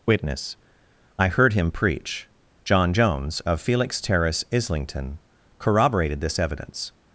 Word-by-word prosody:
Witness: 75 - 0 0.6
I 95 - +5
heard 125 +5 +5
him 85 -6 +1
preach. - - -2 0.4
John 90 -3 +3
Jones, 85 -8 +1
of 85 -1 -1
Felix 125 +6 0
Terrace, 85 -6 +1
Islington, 75 - -3 0.4
corroborated 95 -9 +2
this - - -2
evidence. - - -5
90 Hz, 115 wpm, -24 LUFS, 80-110 Hz, 0.6 s, I